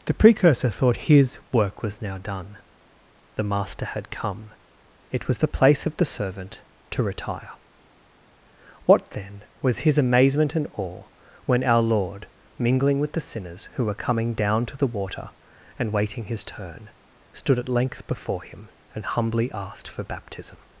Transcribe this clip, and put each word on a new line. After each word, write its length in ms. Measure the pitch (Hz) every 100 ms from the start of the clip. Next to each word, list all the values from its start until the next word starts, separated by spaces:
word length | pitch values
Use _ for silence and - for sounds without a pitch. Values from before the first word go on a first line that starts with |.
The 100 | -
Precursor 560 | - 220 - 175 135 123
thought 400 | - 127 117 -
his 260 | 147 131 - -
work 300 | 120 101 -
was 180 | 107 -
now 160 | 104 95
done; 400 | 98 98 95 104 _ _ _ _ _ _ _
the 80 | -
Master 420 | 104 101 98 -
had 240 | 117 - 98
come, 420 | - 107 98 110 - _ _ _ _ _
it 160 | 123 -
was 100 | -
the 160 | -
place 320 | - 139 147
of 120 | 156 -
the 80 |
servant 580 | 160 - 101 95 92 - - _ _
to 140 | -
retire. 480 | 107 - - 92 - - _ _ _ _ _ _ _ _ _ _ - -
What, 260 | - 196 -
then, 340 | - 98 101 - _
was 180 | 131 113
his 200 | 156 143
amazement 560 | 127 123 135 143 151
and 120 | 160 147
awe 280 | - 90 98 - _ - -
when 180 | - 123
our 200 | 131 117
Lord, 460 | 113 110 90 98 - _ _ -
mingling 420 | 120 127 139 139
with 140 | 147
the 140 | 165 -
sinners 420 | 113 90 87 -
who 100 | -
were 220 | 110 101 -
coming 260 | 117 117
down 320 | 110 104 110 117
to 100 | -
the 100 | 123
water, 420 | 113 95 - - - _ - - -
and 160 | 113
waiting 320 | 104 107 -
His 180 | 110 113
turn, 460 | - - 92 82 107 - _ _ _
stood 280 | - - 123
at 100 | 123
length 380 | 120 127 - -
before 340 | 123 - 92
Him 300 | - 87 104 _ _
and 100 | 110
humbly 460 | 101 - 113 113 120
asked 360 | 104 98 - -
for 160 | -
baptism. 540 | 98 90 - - - - - -